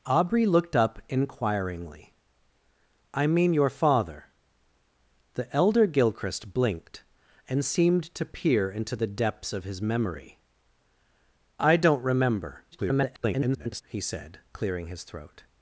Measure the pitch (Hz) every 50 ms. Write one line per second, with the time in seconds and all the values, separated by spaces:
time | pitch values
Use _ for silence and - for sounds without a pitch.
0 | _ - 131 156 180 175 220 233 226 208 170 170 170 - - 123 113 113 - -
1 | - - 135 127 139 139 - - 117 107 104 101 95 92 87 85 85 78 73 76
2 | - _ _ _ _ _ _ _ _ _ _ _ _ _ _ _ _ _ _ _
3 | _ _ - 139 143 151 160 170 175 175 165 147 143 135 - - 165 151 139 120
4 | 101 85 76 76 - _ _ _ _ _ _ _ _ _ _ _ _ _ _ _
5 | _ _ _ _ _ _ _ - 123 - - 139 170 208 208 233 220 180 143 139
6 | 123 113 104 - - 95 - - - 101 - 127 127 110 90 82 _ - - -
7 | _ _ _ _ _ _ _ _ _ - 127 139 139 - - - 170 175 180 180
8 | 160 - _ - 165 - - - - 165 127 107 95 95 98 107 110 - 123 110
9 | 113 101 101 107 117 107 - - - - - 98 85 98 98 90 104 107 113 120
10 | 117 95 80 71 - - - _ _ _ _ _ _ _ _ _ _ _ _ _
11 | _ _ _ _ _ _ _ _ _ _ _ - - 151 165 170 170 165 147 127
12 | 120 131 131 127 131 127 113 98 82 73 - - _ _ - - 107 90 - 135
13 | 139 123 - - - 110 - 135 131 120 135 - - 120 - - _ _ - 104
14 | 92 - - 82 71 78 87 - _ _ _ - 117 98 92 87 85 82 90 87
15 | - - - 80 73 - _ - - _ _ _